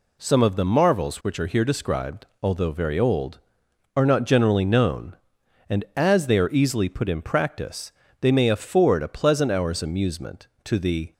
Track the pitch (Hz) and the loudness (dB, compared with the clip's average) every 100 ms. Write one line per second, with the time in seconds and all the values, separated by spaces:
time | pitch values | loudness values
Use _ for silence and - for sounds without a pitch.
0 | _ _ - 131 113 95 92 123 175 117 | _ _ 0 2 2 2 0 2 2 2
1 | 73 - 104 - 85 117 117 139 - 69 | -4 -6 -8 -6 -2 0 -2 -4 -4 -4
2 | 65 90 - _ 98 90 87 78 80 78 | -4 -12 -20 _ -4 -2 -4 -2 -4 0
3 | 123 85 65 - _ _ _ _ _ - | 0 0 -4 -12 _ _ _ _ _ 0
4 | 139 127 117 127 113 101 95 117 107 64 | 2 2 2 4 4 2 2 2 2 -2
5 | 60 - _ _ _ _ _ 101 - - | -12 -20 _ _ _ _ _ -4 -4 -2
6 | 170 202 135 104 90 139 139 127 92 - | 2 2 4 2 4 2 2 2 -2 -2
7 | 101 80 - 151 160 - 62 - - _ | -4 -4 -2 -2 -2 -6 -12 -12 -16 _
8 | _ _ 127 135 120 107 - 185 170 87 | _ _ 2 4 2 0 0 2 4 2
9 | 71 - 151 151 139 95 85 85 80 90 | -2 0 0 2 0 0 -2 -4 -4 -2
10 | 95 78 57 - - _ - 107 90 82 | -2 -4 -12 -14 -20 _ -4 -2 0 -2
11 | 82 | -4